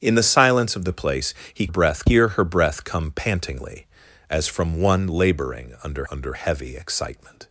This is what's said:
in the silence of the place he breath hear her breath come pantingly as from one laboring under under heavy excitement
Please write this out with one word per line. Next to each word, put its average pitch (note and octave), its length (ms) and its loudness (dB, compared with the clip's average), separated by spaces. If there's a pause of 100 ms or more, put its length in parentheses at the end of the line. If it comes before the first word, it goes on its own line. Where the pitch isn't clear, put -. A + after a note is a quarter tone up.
in A2+ 140 2
the A#2 80 4
silence B2+ 520 4
of F#2+ 80 -6
the F#2 100 -2
place C#2 420 -4 (180)
he G2+ 140 -2
breath D#2+ 400 0
hear A#2 220 6
her G2+ 160 0
breath E2 400 0
come D#2+ 260 -4
pantingly C#2 760 -6 (440)
as D#2 160 0
from E2+ 340 -2
one F#2+ 280 2
laboring C#2 640 0 (100)
under C#2+ 260 -6
under C2+ 240 -8
heavy D2 440 -6
excitement - 600 -10 (140)